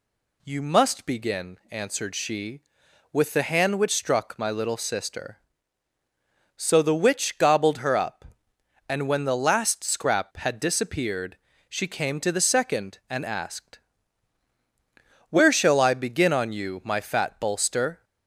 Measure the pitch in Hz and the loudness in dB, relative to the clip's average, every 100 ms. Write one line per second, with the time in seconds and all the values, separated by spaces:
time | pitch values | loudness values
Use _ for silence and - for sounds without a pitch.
0 | _ _ _ _ 139 143 147 180 262 - | _ _ _ _ -8 -6 4 4 4 -2
1 | - 120 110 98 90 92 _ 110 101 - | -6 -4 -2 -4 -6 -16 _ -8 -6 -6
2 | 104 - - 107 104 139 _ _ _ _ | -6 -6 -6 -6 -6 -10 _ _ _ _
3 | _ 143 147 156 135 165 190 202 208 - | _ 0 2 0 0 0 2 0 -2 -2
4 | - 120 - - 110 107 110 113 - 107 | 0 0 0 -6 -4 -2 -4 -4 -4 -6
5 | - - - 110 _ _ _ _ _ _ | -6 -10 -14 -18 _ _ _ _ _ _
6 | _ _ _ _ _ _ - 160 156 156 | _ _ _ _ _ _ 2 4 4 4
7 | 214 277 - - 151 151 156 127 139 120 | 2 2 -6 2 4 6 4 2 0 0
8 | 90 _ - _ _ _ _ _ - 139 | -2 _ -20 _ _ _ _ _ -8 -4
9 | 139 143 139 127 139 208 220 - - - | 0 0 0 2 2 2 0 -4 -4 -2
10 | 143 104 - - 127 117 156 - 202 - | 0 0 -2 -6 -6 -2 -4 -2 -4 -4
11 | 117 95 92 - _ _ _ - 185 - | -4 -4 -8 -14 _ _ _ -8 -8 -4
12 | 143 147 180 175 - 254 247 117 98 - | -4 -2 -4 0 2 0 0 -6 -6 -18
13 | _ 127 - 104 85 - _ - _ _ | _ -8 -6 -6 -8 -12 _ -20 _ _
14 | _ _ _ _ _ _ _ _ _ _ | _ _ _ _ _ _ _ _ _ _
15 | _ _ _ 165 311 - 170 139 131 127 | _ _ _ 6 6 6 4 6 4 2
16 | 123 120 175 139 113 107 98 92 110 104 | -2 2 2 2 -2 -4 -6 -6 -4 -4
17 | - 120 98 _ 110 104 - 123 135 170 | -2 -2 -2 _ -4 -2 -2 -2 -4 -6
18 | _ _ | _ _